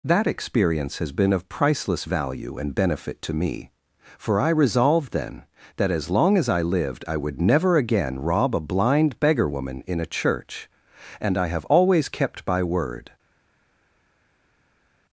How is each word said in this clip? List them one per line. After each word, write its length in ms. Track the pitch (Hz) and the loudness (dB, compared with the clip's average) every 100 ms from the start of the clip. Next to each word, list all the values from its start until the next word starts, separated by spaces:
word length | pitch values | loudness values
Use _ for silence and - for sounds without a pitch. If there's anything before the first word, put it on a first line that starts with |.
That 220 | 135 180 | 2 0
experience 720 | 208 - - 120 90 80 71 - | 0 -4 -2 2 2 2 -4 -4
has 140 | 78 | -4
been 200 | 82 98 | 0 2
of 180 | 95 - | 2 -2
priceless 560 | - 147 147 - 85 | -2 0 0 -2 -4
value 540 | - 85 67 65 58 64 | -2 -2 -2 -6 -8 -6
and 160 | 71 | -4
benefit 480 | 69 95 73 - - | 0 0 0 -6 -8
to 100 | - | -4
me; 380 | 78 85 57 53 _ _ _ - - | -2 -2 -4 -12 _ _ _ -20 -10
for 240 | - 101 | 0 0
I 100 | 143 | 2
resolved 640 | 156 131 120 131 165 139 | 2 2 4 4 2 0
then, 340 | 78 57 57 - _ - - | -4 -4 -10 -18 _ -20 -2
that 120 | 95 | 0
as 180 | 82 76 | 0 0
long 300 | 98 170 208 | 2 4 2
as 100 | 120 | 2
I 140 | 87 | 0
lived 420 | 85 90 69 65 - | 2 0 -2 -4 -6
I 100 | 80 | -4
would 240 | 73 69 | -4 0
never 360 | 90 147 185 170 | 4 4 4 2
again 420 | 113 110 69 65 | 2 0 0 -2
rob 340 | 76 90 127 | 0 0 0
a 60 | 95 | -2
blind 600 | 76 92 110 147 156 - | -2 0 2 2 2 2
beggar 300 | 151 143 82 | 0 2 0
woman 380 | 69 65 65 - | -2 -6 -8 -4
in 140 | 85 | -4
a 60 | 82 | -4
church; 640 | - 143 73 - - - _ _ - - - | -2 -2 -2 -6 -18 -18 _ _ -20 -20 -6
and 180 | 104 95 | -2 0
I 80 | 90 | 0
have 180 | 82 - | -2 2
always 420 | 160 185 175 139 | 2 4 2 0
kept 360 | - 135 - | -4 -4 -4
by 160 | - 92 | -4 -2
word. 520 | 90 87 67 58 - _ _ _ _ _ _ _ _ _ _ _ _ _ _ _ _ _ _ _ _ | 0 -2 -2 -8 -14 _ _ _ _ _ _ _ _ _ _ _ _ _ _ _ _ _ _ _ _